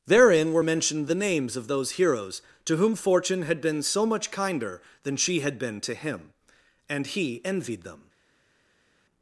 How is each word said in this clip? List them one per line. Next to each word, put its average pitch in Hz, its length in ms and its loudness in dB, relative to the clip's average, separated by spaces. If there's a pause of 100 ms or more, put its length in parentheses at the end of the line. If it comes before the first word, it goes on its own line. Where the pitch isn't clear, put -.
Therein 170 460 6
were 160 100 4
mentioned 156 460 0
the 165 80 0
names 165 420 -2
of 113 100 -8
those 135 240 -2
heroes 120 500 0 (240)
to 160 120 0
whom 214 180 2
Fortune 180 480 2
had 156 180 -2
been 156 220 -2
so 202 220 0
much 220 260 -2
kinder 135 500 -4 (220)
than 139 140 -4
she 165 240 0
had 135 180 -4
been 110 220 -8
to 127 120 -6
him; 101 400 -8 (560)
and 143 160 -4
he 139 380 -4
envied 127 380 -6
them. 82 220 -18 (1200)